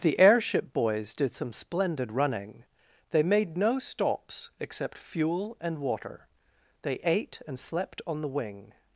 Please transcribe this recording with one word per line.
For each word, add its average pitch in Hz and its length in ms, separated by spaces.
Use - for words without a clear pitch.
The - 180
airship 202 540
boys 107 400
did 131 220
some 120 180
splendid 165 580
running. 117 520
They 156 100
made 185 340
no 214 220
stops - 720
except - 380
fuel 170 640
and 165 160
water. 131 440
They 135 220
ate 175 440
and 131 120
slept - 480
on 151 140
the 156 60
wing. 110 460